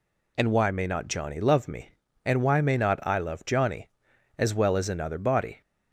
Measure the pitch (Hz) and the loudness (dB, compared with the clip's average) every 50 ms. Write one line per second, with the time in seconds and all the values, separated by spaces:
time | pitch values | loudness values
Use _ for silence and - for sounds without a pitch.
0 | _ _ _ _ _ _ _ - 120 113 110 113 110 101 95 92 92 90 92 82 | _ _ _ _ _ _ _ 0 0 2 4 4 2 2 0 0 -2 0 -2 -4
1 | - - - 90 76 73 73 78 98 127 151 131 - - 73 60 - - _ _ | -4 -4 -6 -6 -6 -6 -6 0 2 2 2 2 0 -4 -12 -12 -14 -18 _ _
2 | _ _ _ _ _ 123 127 127 123 135 143 147 147 143 135 123 110 101 98 - | _ _ _ _ _ -2 0 2 2 2 2 2 2 2 2 2 2 2 0 0
3 | - 92 98 98 85 80 80 - - - 120 131 135 113 80 - - _ _ _ | 0 -2 -2 -2 -2 -4 -6 -8 -4 -2 0 0 0 0 -2 -6 -12 _ _ _
4 | _ _ _ _ _ _ _ - 104 113 104 107 107 98 92 95 92 104 95 82 | _ _ _ _ _ _ _ -2 -2 0 2 2 2 4 4 2 0 -2 -4 -4
5 | 78 80 80 85 95 123 131 117 - - - - _ _ _ _ _ _ | -4 -6 -6 -2 -2 0 0 0 -2 -4 -12 -16 _ _ _ _ _ _